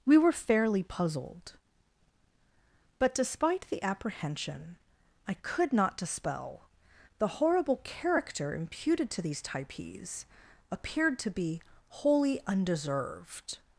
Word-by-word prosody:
We 295 +3 +11
were 335 +2 +8
fairly 220 - +3
puzzled. 170 -1 -4 1.5
But 260 -1 +4
despite 310 +8 +1
the - - -4
apprehension 175 - -4 0.5
I - - -2
could 350 -4 0
not 200 -6 +3
dispel, 180 - -5 0.5
the 215 - +3
horrible 305 - +3
character 325 - -1
imputed 305 - -1
to - - -3
these 150 -5 -4
Typees 135 -1 -8 0.5
appeared 315 -3 +1
to 220 - -2
be 165 -3 -3 0.3
wholly 285 -2 +3
undeserved. 170 -8 -2
215 Hz, 105 wpm, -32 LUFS, -, 1.5 s, We